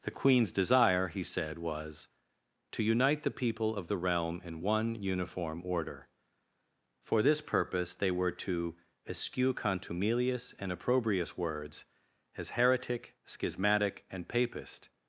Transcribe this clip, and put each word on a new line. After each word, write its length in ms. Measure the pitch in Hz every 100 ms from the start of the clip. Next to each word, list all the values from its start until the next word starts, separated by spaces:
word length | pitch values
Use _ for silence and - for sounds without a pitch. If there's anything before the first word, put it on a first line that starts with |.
The 80 | -
Queen's 400 | - 139 127 110
desire, 580 | - 90 127 113 92 92
he 140 | 95
said, 360 | 87 - 78 76
was" 480 | 82 76 78 76 - _ _ _ _ _ _
to 100 | -
unite 400 | 107 113 135 151
the 160 | 143 -
people 380 | 123 110 110
of 120 | 107 85
the 100 | 98
realm 440 | 90 87 85 87
in 200 | 90 82
one 340 | 92 110 113 113
uniform 680 | 98 92 90 - 82 82 90
order"; 420 | 87 78 69 - _ _ _ _ _ _ _ _ _
for 200 | - 110
this 200 | 117 147
purpose 520 | - 101 87 90 87 -
they 140 | 98
were 220 | 90 90
to 460 | 87 - 87 85 80 _ _ -
"eschew 460 | 92 - - 131
contumelious 1000 | 127 107 95 - 87 104 120 123 123 - -
and 140 | 98
opprobrious 640 | 87 - 127 113 95 82 -
words 480 | 85 76 76 - - _ _ _ _ -
as 180 | 87 120
heretic, 600 | 127 127 - 120 - _ -
schismatic 800 | - 92 82 104 104 101 - _
and 200 | 95 82
Papist 580 | 120 123 76 - - - _